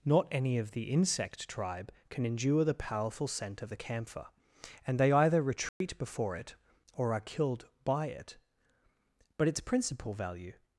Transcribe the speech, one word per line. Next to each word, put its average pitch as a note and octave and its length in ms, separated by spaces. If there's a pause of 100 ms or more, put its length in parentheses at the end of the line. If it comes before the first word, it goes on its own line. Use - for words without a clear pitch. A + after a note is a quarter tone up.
Not D3 280
any C3 260
of G#2+ 140
the A2+ 180
insect - 580
tribe F#2+ 440 (180)
can B2+ 160
endure B2+ 380
the D3+ 100
powerful A2+ 540
scent G#2 340
of A2 100
the G#2+ 80
camphor, - 520 (600)
and B2+ 140
they C3+ 120
either D#3 300
retreat - 560
before G#2+ 380
it - 180 (400)
or A#2 200
are G#2+ 60
killed C3 480 (160)
by D3 220
it. - 300 (1000)
But D#3 120
its D#3+ 120
principal F#3 520
value F2+ 420 (240)